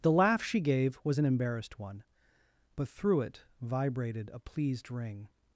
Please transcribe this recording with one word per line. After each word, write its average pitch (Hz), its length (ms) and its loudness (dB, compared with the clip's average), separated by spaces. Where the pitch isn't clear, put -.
The 165 100 4
laugh 196 320 4
she - 160 0
gave 135 440 2
was 143 160 0
an 151 60 4
embarrassed 123 540 0
one, 101 240 -12
but 139 120 -4
through 190 340 2
it - 200 -8
vibrated 120 720 -2
a 123 60 -12
pleased 135 500 -4
ring. 110 380 -8